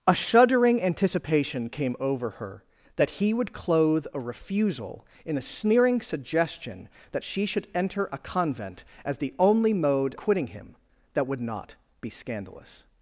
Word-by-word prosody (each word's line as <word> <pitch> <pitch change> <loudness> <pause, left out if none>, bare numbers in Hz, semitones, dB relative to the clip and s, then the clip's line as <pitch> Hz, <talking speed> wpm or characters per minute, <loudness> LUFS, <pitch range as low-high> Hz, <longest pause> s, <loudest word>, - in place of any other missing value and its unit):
A 185 - +8
shuddering 240 +2 +6
anticipation 155 - 0
came 130 -2 -3
over 135 -4 -2
her 100 -1 -12 0.3
that - - +2
he 210 +2 0
would 245 +1 -2
clothe 160 -2 +2
a 140 - -5
refusal 195 - -4 0.2
in 155 -3 -2
a - - -4
sneering 240 - +3
suggestion 160 - -3 0.2
that - - -4
she 200 +1 -2
should 205 0 -2
enter 195 +2 -1
a 135 - -6
convent 130 - -4 0.2
as 140 -1 -4
the 140 -3 -5
only 215 +4 +5
mode 140 -6 +1
quitting 185 - 0
him - - -17 0.4
that 140 -3 +1
would 135 -2 -4
not 110 -4 -7 0.3
be - - -8
scandalous. - - -10
160 Hz, 150 wpm, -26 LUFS, 135-205 Hz, 0.4 s, A